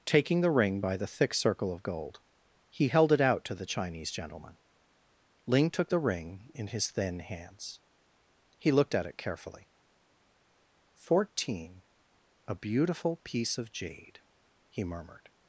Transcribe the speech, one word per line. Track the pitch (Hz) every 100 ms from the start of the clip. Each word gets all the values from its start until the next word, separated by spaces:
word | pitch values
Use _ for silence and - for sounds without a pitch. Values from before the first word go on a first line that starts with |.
Taking | - 151 139 170
the | 175
ring | 139 101 98
by | 98 95
the | 101
thick | - 135
circle | - 117 98 98
of | 87
gold, | 101 82 73 - _ _ _ _ _
he | - 139
held | 160 156
it | 147
out | 135 107 -
to | 95
the | 95
Chinese | - 92 82 78
gentleman. | - 78 80 80 85 _ _ _ _ _ _ _ _ -
Ling | 131 160
took | - 175
the | 175
ring | 139 87 82 95 120
in | - 104
his | 110 -
thin | - 98 87
hands. | - 85 87 95 - - _ _ _ _ _ _ _ _
He | 160
looked | 135 139
at | 101 85
it | -
carefully. | - 82 - - - _ _ _ _ _ _ _ _ _ _ _ _
Fourteen | - - 170 208 - - 92 80 92 _ _ _ _ _ _ -
"A |
beautiful | 98 107 117 170 170 170 165
piece | - 120 113 -
of | 113
jade," | - 87 80 - - _ _ _ _ _
he | -
murmured. | 90 85 80 - - _